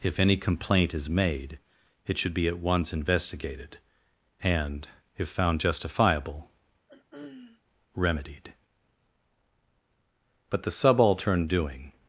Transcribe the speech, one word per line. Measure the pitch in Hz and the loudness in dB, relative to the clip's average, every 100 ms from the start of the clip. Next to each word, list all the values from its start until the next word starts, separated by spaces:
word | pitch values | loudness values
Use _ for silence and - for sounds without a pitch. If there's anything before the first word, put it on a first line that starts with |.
If | 92 85 | -2 2
any | 98 | 4
complaint | 95 - 85 - 95 85 | 4 2 -2 2 2 4
is | 80 71 | 0 -2
made, | 87 92 69 67 - _ _ _ _ - | 0 0 -2 -8 -16 _ _ _ _ -6
it | 95 | -4
should | 95 | -2
be | 85 85 | 0 -2
at | 87 | 0
once | 87 90 82 | 0 0 0
investigated, | 80 76 87 - - - 67 - - _ _ _ _ _ _ | -4 0 0 0 -8 -10 -10 -16 -20 _ _ _ _ _ _
and, | 92 85 73 73 - - _ - | -2 0 -2 -8 -12 -20 _ -8
if | 82 | -6
found | - 87 82 | 0 0 2
justifiable, | 87 80 - - 107 76 71 76 - _ _ _ _ - _ 294 285 262 247 226 _ _ _ | 0 -2 -6 2 2 2 -4 -12 -16 _ _ _ _ -20 _ -18 -16 -16 -20 _ _ _ _
remedied. | 92 90 78 71 71 - - _ _ _ _ _ _ _ _ _ _ _ _ _ _ _ _ _ _ _ | -2 0 0 -6 -16 -18 -20 _ _ _ _ _ _ _ _ _ _ _ _ _ _ _ _ _ _ _
But | 98 | -4
the | - | -2
subaltern | - 135 123 110 92 - 90 80 | 2 4 6 6 4 2 2 2
doing | 90 73 65 69 _ | 0 0 -6 -16 _